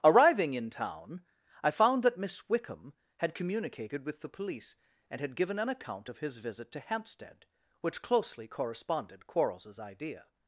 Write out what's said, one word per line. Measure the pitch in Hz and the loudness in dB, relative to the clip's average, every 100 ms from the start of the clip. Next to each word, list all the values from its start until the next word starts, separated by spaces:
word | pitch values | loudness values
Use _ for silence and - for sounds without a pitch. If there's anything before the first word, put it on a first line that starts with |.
Arriving | 156 190 311 247 156 | 10 10 8 6 0
in | 127 113 | -2 -6
town | - 101 160 101 180 _ _ _ - | -4 -6 -6 -12 -14 _ _ _ -2
I | 151 | -2
found | - 226 262 | 4 4 6
that | 240 180 | 2 0
Miss | 190 - - | -4 -4 -2
Wickham | 226 - 80 117 _ _ _ | -2 -2 -14 -14 _ _ _
had | 165 | -4
communicated | - 180 214 185 - 107 143 | -2 -2 -2 -4 -8 -8 -6
with | 135 143 | -8 -10
the | 147 | -14
police | - 202 127 - - _ _ _ | -10 -8 -4 -6 -6 _ _ _
and | 127 | -8
had | 139 | -6
given | 127 180 202 | -2 -2 0
an | 233 | -4
account | 254 - 101 110 | -4 -8 -8 -10
of | 117 | -8
his | 151 117 | -8 -6
visit | 113 104 117 | -8 -8 -10
to | 143 | -12
Hampstead, | - 220 214 - 104 - _ _ _ _ | -6 -6 -4 -8 -10 -18 _ _ _ _
which | 170 - | -4 -4
closely | - 240 - - 110 | 2 2 2 -8 -12
corresponded | - 120 113 - 160 104 95 - | -6 -4 -4 -2 -4 -4 -18 -4
Quarles's | 170 131 92 107 104 | 2 2 0 -10 -10
idea. | 104 95 156 95 - _ | -12 -10 -10 -10 -16 _